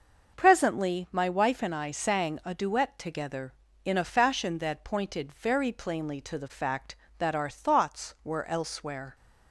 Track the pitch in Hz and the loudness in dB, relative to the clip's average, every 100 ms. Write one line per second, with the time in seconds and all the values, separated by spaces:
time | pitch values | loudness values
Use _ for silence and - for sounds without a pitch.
0 | _ - _ - 370 370 247 113 190 180 | _ -20 _ 6 8 8 6 2 0 -2
1 | 180 180 180 180 220 254 196 156 151 147 | -2 0 0 4 2 2 -4 -2 -6 -4
2 | - 196 165 156 - 175 196 226 262 - | 0 2 0 -4 -8 -4 0 0 0 -4
3 | 175 151 143 135 131 - _ - - 190 | -10 -8 -6 -8 -10 -14 _ -8 -2 0
4 | 170 247 247 262 196 165 160 151 - 208 | 2 4 4 2 -4 -2 -4 -6 -4 -4
5 | 196 170 139 - 226 269 262 - - 160 | -4 -6 -8 -4 0 0 0 -4 -6 -4
6 | 156 143 - 156 135 - 139 135 - - | -4 -6 -8 -8 -8 -4 -2 -2 -6 -20
7 | - - 165 151 147 - - 294 156 - | -20 -4 -2 0 -4 -4 2 2 2 -4
8 | - - 147 156 - 165 156 - 151 139 | -14 -12 -6 -6 -2 -4 -4 -8 -8 -8
9 | 135 - - _ _ | -12 -18 -20 _ _